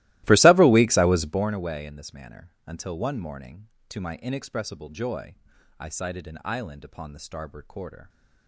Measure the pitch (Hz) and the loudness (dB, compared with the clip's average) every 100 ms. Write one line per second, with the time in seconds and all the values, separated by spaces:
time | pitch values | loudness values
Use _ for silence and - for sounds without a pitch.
0 | _ _ - 107 165 180 160 113 117 - | _ _ 4 8 10 10 8 8 6 4
1 | 90 90 80 95 104 101 87 76 73 73 | 4 4 0 -4 -4 -6 -8 -8 -12 -14
2 | 71 71 62 50 87 _ - 82 - 82 | -18 -18 -20 -20 -20 _ -16 -12 -10 -6
3 | 123 139 80 69 64 85 110 _ _ 110 | -6 -6 -10 -12 -16 -20 -20 _ _ -10
4 | 87 82 123 135 - 120 104 80 76 78 | -8 -10 -10 -10 -8 -10 -10 -12 -14 -10
5 | 123 85 50 - _ _ _ _ 78 - | -8 -8 -12 -20 _ _ _ _ -14 -10
6 | 90 90 82 78 - 120 98 71 73 - | -10 -10 -12 -12 -8 -8 -8 -14 -18 -16
7 | 76 73 - 80 78 76 - 98 90 - | -16 -16 -14 -12 -12 -16 -16 -14 -14 -16
8 | - _ _ _ | -20 _ _ _